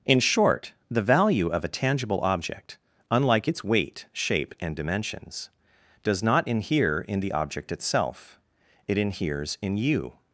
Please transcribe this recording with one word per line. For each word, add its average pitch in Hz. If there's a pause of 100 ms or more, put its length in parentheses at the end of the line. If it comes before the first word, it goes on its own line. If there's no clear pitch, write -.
In 131
short, - (160)
the 117
value 123
of 82
a 82
tangible 123
object, - (340)
unlike 117
its -
weight, 98
shape -
and 80
dimensions, - (540)
does 101
not 131
inhere 110
in 98
the 95
object 76
itself; - (480)
it 98
inheres 85
in 101
you. 110 (200)